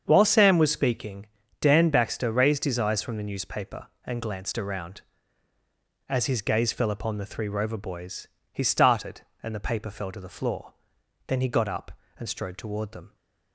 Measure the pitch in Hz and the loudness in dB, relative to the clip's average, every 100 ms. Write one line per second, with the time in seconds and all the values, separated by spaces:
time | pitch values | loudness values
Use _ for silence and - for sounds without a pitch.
0 | - 165 208 - 202 175 151 - 131 117 | 6 6 6 6 6 6 4 2 0 0
1 | 107 98 98 _ _ _ 147 151 170 135 | -8 -12 -16 _ _ _ 4 6 6 4
2 | 113 - 120 113 135 147 143 120 107 107 | 2 -2 0 4 4 2 0 0 0 0
3 | - 110 104 98 - - 98 - - _ | -2 -6 -4 -6 -8 -8 -8 -12 -14 _
4 | - 120 113 95 95 - 101 95 87 95 | -8 -6 -4 -6 -6 -6 -4 -6 -8 -14
5 | _ _ _ _ _ _ _ _ _ _ | _ _ _ _ _ _ _ _ _ _
6 | _ 131 127 120 - 110 117 - 113 104 | _ -2 -2 -2 0 0 0 0 -2 -2
7 | 113 104 98 - 107 101 110 110 98 87 | -4 -4 -6 -6 -4 -2 -2 -4 -8 -8
8 | 90 - - _ _ - 131 - 135 117 | -10 -12 -16 _ _ -4 -4 4 4 4
9 | 92 - _ _ 117 107 - 113 104 - | -2 -14 _ _ -8 -6 -2 -2 -4 -8
10 | 98 98 90 - 127 92 - _ _ _ | -8 -8 -14 -4 -4 -4 -8 _ _ _
11 | _ _ - 127 127 120 104 90 - - | _ _ -4 0 2 2 0 -4 -8 -20
12 | _ _ 113 - 95 92 107 104 107 90 | _ _ -10 -6 -8 -8 -8 -6 -6 -10
13 | 90 _ _ _ _ | -16 _ _ _ _